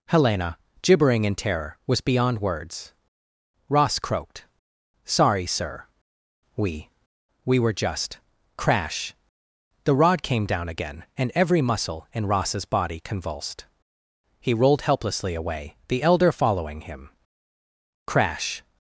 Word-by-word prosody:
Helena, 105 - +3 0.2
gibbering 140 - +6
in 100 -1 0
terror, 80 -2 -4
was 125 -3 +2
beyond 125 -4 +1
words. 90 -6 -5 0.8
Ross 145 0 +4
croaked, - - -6 0.6
"Sorry, 95 -3 +3
sir. 85 - -3 0.7
We, 85 -8 -4 0.6
we 130 0 +4
were 115 -2 +2
just," - - -3 0.4
Crash! - - 0 0.7
The 145 - +4
rod 170 +6 +5
came 115 -6 -1
down 90 -4 -3
again, 80 0 -8
and 130 -3 -1
every 180 -2 +4
muscle 105 - -2
in 110 -3 -3
Ross's 100 -1 0
body 85 -3 -2
convulsed. 85 -6 -7 0.7
He 125 - 0
rolled 135 +5 +4
helplessly 105 - -1
away, 80 -3 -7
the 125 +2 -1
elder 175 +1 +6
following 80 - -1
him. - - -14 1.0
Crash! - - 0
105 Hz, 120 wpm, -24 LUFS, 85-130 Hz, 1.0 s, gibbering